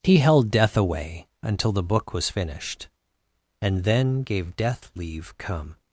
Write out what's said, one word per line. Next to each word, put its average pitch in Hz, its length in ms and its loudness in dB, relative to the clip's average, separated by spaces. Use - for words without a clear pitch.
He 190 140 6
held 143 320 6
death 110 260 2
away 82 520 -2
until 110 280 -2
the 98 120 -2
book 101 300 -6
was 87 160 -4
finished, - 640 -8
and 95 240 0
then 131 380 2
gave 95 360 -4
death 120 400 -4
leave 80 420 -10
come. 80 380 -8